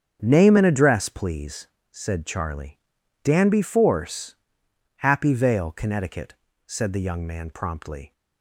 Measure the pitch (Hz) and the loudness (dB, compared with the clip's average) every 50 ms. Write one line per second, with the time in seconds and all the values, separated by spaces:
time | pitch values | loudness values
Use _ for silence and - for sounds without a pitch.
0 | _ _ _ _ 107 110 139 160 196 208 208 208 190 185 151 123 143 143 120 101 | _ _ _ _ 0 4 6 6 8 8 6 6 6 4 4 4 4 4 4 2
1 | - - _ - 104 90 80 76 73 73 - - - _ _ _ _ _ _ - | -2 -6 _ -6 -6 -6 -6 -6 -8 -10 -12 -16 -20 _ _ _ _ _ _ -10
2 | - - 101 85 78 - - 92 82 78 73 73 69 69 - _ _ _ _ _ | -6 -4 -4 -4 -6 -8 -6 -6 -6 -6 -6 -10 -12 -14 -16 _ _ _ _ _
3 | _ _ _ _ _ 139 147 175 196 202 202 214 185 - - 226 226 170 101 80 | _ _ _ _ _ 0 2 4 4 2 2 0 -2 0 2 2 4 4 2 0
4 | 78 - - - - - _ _ _ _ _ _ _ _ _ _ _ _ _ _ | -4 -8 -12 -14 -14 -16 _ _ _ _ _ _ _ _ _ _ _ _ _ _
5 | - 135 143 - - 147 135 117 131 127 117 98 85 80 - - - 107 104 104 | 0 0 0 2 2 0 0 2 2 2 2 0 -2 -6 -8 -6 -6 -4 -4 -4
6 | 92 82 - - 67 _ - _ _ _ _ _ _ _ - - 117 101 92 101 | -6 -6 -8 -12 -14 _ -18 _ _ _ _ _ _ _ -6 -6 -4 -4 -2 -4
7 | 92 92 87 87 85 82 82 82 82 80 _ - - 87 82 73 - - 76 69 | -4 -4 -4 -6 -6 -8 -8 -10 -10 -12 _ -8 -8 -8 -8 -8 -10 -12 -14 -14
8 | 73 _ _ _ _ _ _ _ | -14 _ _ _ _ _ _ _